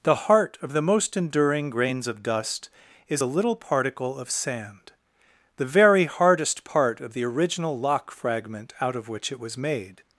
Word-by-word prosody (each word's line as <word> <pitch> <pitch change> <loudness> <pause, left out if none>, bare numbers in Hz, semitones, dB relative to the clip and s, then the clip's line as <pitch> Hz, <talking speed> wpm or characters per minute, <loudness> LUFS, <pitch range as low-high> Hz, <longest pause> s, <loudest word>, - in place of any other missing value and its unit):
The 155 -2 +2
heart 215 -2 +4
of 150 -2 -8
the 155 - +2
most 200 +6 +2
enduring 150 -4 +1
grains 125 0 -1
of 110 -3 -7
dust 110 -1 -3 0.4
is 150 -2 -1
a 135 - +1
little 200 - 0
particle 135 - -2
of 125 0 -11
sand, 110 -8 -5 0.6
the 140 - -2
very 195 +4 +7
hardest 175 0 +3
part 115 -3 0
of 120 - -11
the 120 0 -4
original 160 +2 -1
lock 140 +2 -1
fragment 115 -1 -6
out 130 -1 -2
of 115 -1 -9
which 110 -1 -5
it 135 -3 -11
was 115 +2 -9
made. 125 -10 -6
135 Hz, 175 wpm, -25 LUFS, 120-155 Hz, 0.6 s, very